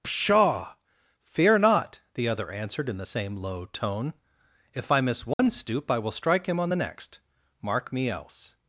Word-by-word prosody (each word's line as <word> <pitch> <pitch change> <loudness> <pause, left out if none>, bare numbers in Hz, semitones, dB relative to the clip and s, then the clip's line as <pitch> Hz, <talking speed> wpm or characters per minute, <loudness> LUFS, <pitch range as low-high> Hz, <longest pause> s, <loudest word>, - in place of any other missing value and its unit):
"Pshaw! - - +4 0.5
fear 210 +7 +5
not," 215 0 +3
the 120 -1 -1
other 110 -5 -3
answered 110 +7 -5
in 110 - -5
the 95 - -8
same 100 +2 -5
low 95 -2 -8
tone. 110 +8 -4 0.6
"If - - -3
I 140 - +6
miss 125 -3 -2
one 250 0 +2
stoop 135 - -3
I 125 - +3
will 110 -1 -4
strike 180 +3 +1
him 175 -2 -1
on 175 0 -1
the 180 - 0
next. 175 - -6 0.4
Mark - - -3
me 130 -1 -1
else. 115 - -9
125 Hz, 180 wpm, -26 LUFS, 105-175 Hz, 0.6 s, I